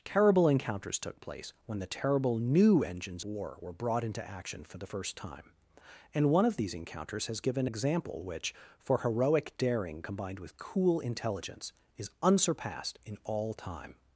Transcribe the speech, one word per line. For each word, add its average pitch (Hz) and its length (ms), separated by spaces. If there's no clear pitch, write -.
Terrible 190 440
encounters 131 520
took - 200
place - 340
when 104 140
the 92 60
terrible 135 540
new 151 440
engines 90 420
war 101 360
were 90 120
brought 117 320
into 110 220
action - 380
for - 140
the 92 80
first 95 320
time; - 360
and 147 160
one 185 160
of 233 100
these 95 160
encounters 82 540
has 110 140
given 127 260
example 123 580
which, 87 320
for - 220
heroic 127 560
daring 95 460
combined 95 360
with 87 180
cool 180 440
intelligence, 113 720
is 107 140
unsurpassed 175 800
in 107 200
all 110 280
time. - 440